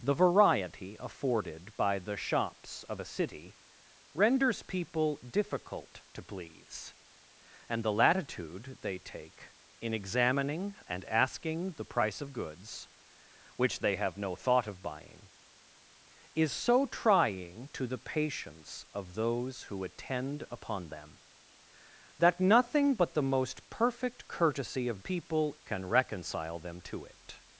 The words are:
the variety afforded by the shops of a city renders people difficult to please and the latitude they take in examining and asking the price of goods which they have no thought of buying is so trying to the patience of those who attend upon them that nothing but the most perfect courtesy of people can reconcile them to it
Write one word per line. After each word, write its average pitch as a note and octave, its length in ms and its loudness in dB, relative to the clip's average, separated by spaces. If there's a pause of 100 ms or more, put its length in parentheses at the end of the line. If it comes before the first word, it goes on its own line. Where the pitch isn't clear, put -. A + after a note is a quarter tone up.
the C3+ 120 4
variety C#3+ 840 4
afforded G#2 760 -2
by G2+ 220 2
the G2 180 -6
shops - 680 -2
of G2 160 -6
a F#2+ 60 -6
city F#2+ 520 -6 (560)
renders A#3 500 2
people D#3 560 -2
difficult - 840 -4 (100)
to - 100 -10
please F2 720 -12 (720)
and A#2 160 -2
the G#2+ 80 2
latitude A#2+ 880 2
they F#2+ 180 -4
take - 540 -14 (300)
in A#2 120 -2
examining C3+ 840 0 (120)
and F#2 160 -6
asking D#3+ 720 0
the - 100 -8
price G#2+ 380 -2
of C#3+ 100 -8
goods F#2 560 -10 (720)
which B2 220 2
they G2+ 180 2
have F#2+ 180 -2
no G2 220 -4
thought B2 300 2
of F#2+ 140 -10
buying D#2+ 500 -10 (1000)
is D#3+ 200 2
so B3+ 320 4
trying A2+ 880 2
to C3+ 120 -2
the A#2+ 120 -4
patience - 960 -6
of F#2 220 -6
those A#2+ 480 -2
who F#2+ 200 -6
attend C3+ 680 -6
upon G2 380 -6
them D2+ 320 -14 (1000)
that F3 200 4
nothing B3 560 6
but F3+ 200 2
the C3+ 140 2
most C3 400 -2
perfect - 600 -2
courtesy C3+ 580 0
of G#2 140 -4
people D#3 640 -2
can F#2+ 200 -4
reconcile F2+ 720 0
them E2+ 220 -8
to - 240 -8
it - 360 -20 (200)